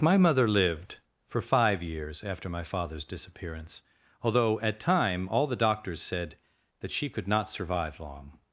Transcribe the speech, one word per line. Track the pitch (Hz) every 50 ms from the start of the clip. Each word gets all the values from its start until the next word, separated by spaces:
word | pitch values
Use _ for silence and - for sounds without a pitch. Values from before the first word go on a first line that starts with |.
| 139
My | 160 190
mother | 196 185 170 143 131 123
lived | 107 104 101 92 87 82 78 87 - - - _ _ _ _ _
for | _ - 120
five | - - - 123 117 107 101 87 87
years | 85 80 78 76 76 76 - -
after | 101 92 - - 92
my | 87 85 85
father's | - - 92 87 82 80 76 76
disappearance, | - 92 82 - 90 _ - - 82 80 80 80 82 - - _ _ _ _ _ _ _ _ -
although | 117 107 123 117 113 110 110
at | 113 107 104 -
time | - 165 185 170 123 98 90 90 92
all | 95 104 120 143
the | 139 127
doctors | 101 113 110 107 - - 95 85 82
said | - - 92 87 85 80 - _ _ _ _ _ _ _ _ _
that | - 95
she | - - 147 139
could | - 113 90
not | 98 104 107 101 -
survive | - - 90 80 90 87 80 80 76 -
long. | 82 73 69 71 71 71 71 _ _ _